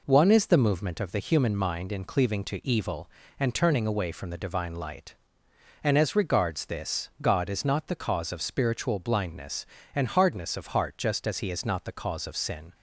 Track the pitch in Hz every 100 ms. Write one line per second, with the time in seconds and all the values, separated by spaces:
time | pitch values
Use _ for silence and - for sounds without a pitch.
0 | - 139 180 220 - 156 113 90 98 82
1 | 92 104 - 160 120 101 95 85 92 101
2 | 92 - 120 104 98 92 143 113 101 78
3 | - - - - 135 - 175 135 110 104
4 | 87 - 90 85 95 90 87 82 78 71
5 | - _ _ _ _ _ - _ 147 143
6 | - 208 180 117 85 78 - 80 78 -
7 | - _ 135 95 90 101 139 147 - -
8 | - 90 85 87 - - 117 113 - 104
9 | 101 110 90 80 73 - - - - 143
10 | 127 - 190 107 85 - - 110 87 -
11 | 117 - 110 - 95 87 113 92 - -
12 | 98 82 - - - 78 80 -